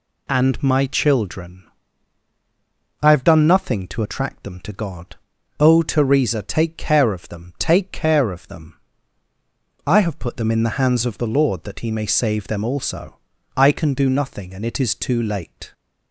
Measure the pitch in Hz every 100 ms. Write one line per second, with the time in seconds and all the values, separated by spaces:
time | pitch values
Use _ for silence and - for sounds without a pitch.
0 | _ _ - 135 131 131 135 131 135 -
1 | 147 135 101 - 87 92 _ _ _ _
2 | _ _ _ _ _ _ _ _ _ _
3 | 151 151 - 156 156 185 - 107 90 -
4 | 107 - 110 - 104 90 - 101 104 87
5 | 87 - _ _ _ - 151 165 165 160
6 | 135 139 123 110 - - 165 - - 156
7 | 123 92 - 85 87 - - 180 185 -
8 | 160 156 117 87 - 87 80 _ _ _
9 | _ _ _ _ _ _ _ _ - 180
10 | 85 - - - 110 113 113 - 131 123
11 | 123 - 113 123 147 92 - - 113 110
12 | 107 - 110 107 - 101 110 139 - 90
13 | - _ _ _ _ - 139 - 151 135
14 | 135 131 143 - 90 95 113 - 127 -
15 | - 120 110 101 85 _ - _ _ _
16 | _